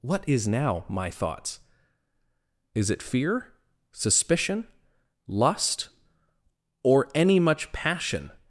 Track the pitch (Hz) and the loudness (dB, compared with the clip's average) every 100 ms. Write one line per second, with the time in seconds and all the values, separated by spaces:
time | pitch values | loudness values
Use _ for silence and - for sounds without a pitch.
0 | 127 190 156 131 101 113 143 87 - 95 | -2 -2 0 0 2 0 0 -2 -4 -6
1 | 90 - 85 - - - _ _ _ _ | -6 -4 -6 -4 -10 -12 _ _ _ _
2 | _ _ _ _ _ _ _ - 101 - | _ _ _ _ _ _ _ -2 0 -2
3 | - 127 151 247 - _ _ _ _ - | -2 -2 0 -2 -6 _ _ _ _ -6
4 | 110 - - 165 - 208 226 _ _ _ | 0 0 2 0 0 -4 -6 _ _ _
5 | _ _ - 98 127 214 - - - _ | _ _ -6 2 2 2 -4 -4 -8 _
6 | _ _ _ _ _ _ _ _ 131 135 | _ _ _ _ _ _ _ _ 4 4
7 | - 151 180 190 170 151 - - 160 170 | 4 2 4 6 4 0 -4 -4 -4 -2
8 | - 82 69 - _ | -4 -6 -8 -20 _